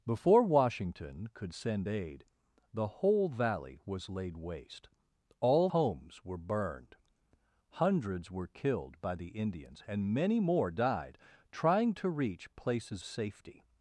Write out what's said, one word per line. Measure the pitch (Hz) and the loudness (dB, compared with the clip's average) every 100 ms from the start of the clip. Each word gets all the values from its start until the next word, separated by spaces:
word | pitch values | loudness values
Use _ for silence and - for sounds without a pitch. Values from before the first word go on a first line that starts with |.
Before | - 113 175 226 | -4 0 6 6
Washington | 226 147 127 - 92 - 73 71 113 | 8 6 4 2 -6 -4 -10 -10 -12
could | - 92 | -8 -10
send | - 117 104 95 | -6 -2 -2 -2
aid, | 107 85 69 - _ _ _ _ | -2 -4 -10 -20 _ _ _ _
the | 110 107 | -4 -4
whole | - 190 214 190 | 0 2 4 0
Valley | 120 120 92 65 67 - | 0 0 -2 -6 -12 -6
was | 95 - | -6 -4
laid | 92 92 82 | -6 -6 -6
waste. | 85 80 - - - _ _ _ _ _ | -8 -8 -10 -20 -20 _ _ _ _ _
All | 123 151 180 | 4 4 4
homes | 170 139 73 78 - | 4 2 0 -12 -16
were | 90 90 | -10 -8
burned. | 85 107 95 67 62 - _ _ _ _ _ _ _ | -2 -2 -2 -6 -14 -20 _ _ _ _ _ _ _
Hundreds | - 185 190 104 90 82 | 0 2 2 0 -4 -6
were | 92 90 | -8 -8
killed | - 139 113 65 - | -4 -2 0 -4 -8
by | - | -6
the | 87 87 | -6 -8
Indians | 107 107 87 69 71 - | -2 -2 -2 -12 -16 -4
and | 101 101 | -2 2
many | 117 190 233 | 2 4 4
more | 175 175 95 | 4 2 2
died | 82 123 98 67 - - - _ | 0 0 0 -6 -14 -20 -20 _
trying | - 160 196 233 | 0 2 4 2
to | 196 190 | 0 -4
reach | 151 123 87 - | 0 -2 -2 -12
places | - - 120 - 98 | -6 -2 -2 -2 -10
safety. | - - 104 - - - _ _ | -8 -6 -6 -6 -20 -20 _ _